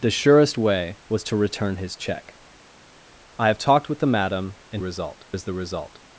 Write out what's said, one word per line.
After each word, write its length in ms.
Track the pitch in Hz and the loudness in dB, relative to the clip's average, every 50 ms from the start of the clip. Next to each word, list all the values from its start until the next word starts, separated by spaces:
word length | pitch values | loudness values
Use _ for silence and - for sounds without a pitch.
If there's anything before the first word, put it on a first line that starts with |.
The 80 | - 113 | 0 0
surest 480 | - - - 143 143 147 151 147 - | -2 2 6 6 8 8 6 4 2
way 400 | 123 110 107 98 92 87 85 104 - - - | 0 2 2 2 2 -2 -4 -8 -14 -6 -4
was 140 | 110 104 - | -4 -4 -2
to 100 | - 110 | -2 0
return 400 | 104 104 98 - - 107 98 95 | 0 0 0 0 -4 -4 -4 -4
his 180 | 87 95 92 - | -4 -6 -10 -10
check. 460 | - - - 90 - - - - - - - - - - - - - - - - - - - - - - - - | -10 -8 -8 -8 -8 -10 -18 -20 -20 -20 -20 -20 -20 -20 -20 -20 -20 -20 -20 -20 -20 -20 -20 -20 -20 -20 -18 -6
I 120 | - 117 110 | 0 2 2
have 80 | 110 | 2
talked 320 | - - 135 139 147 - - | 2 2 4 4 4 2 -2
with 100 | 151 - | -4 -2
the 80 | 156 | 0
madam, 480 | 139 120 104 95 95 98 92 95 95 95 - - - | 0 2 2 0 0 -2 -4 -4 -6 -10 -14 -16 -10
and 100 | - 104 | -8 -6
result 480 | 92 92 85 90 87 76 - - - - | -6 -6 -6 -6 -8 -8 -10 -16 -14 -10
is 140 | - 95 - | -10 -8 -8
the 80 | 101 | -6
result. 480 | 90 92 92 85 92 85 76 - - - - - - | -6 -6 -6 -6 -8 -8 -10 -10 -16 -20 -20 -20 -20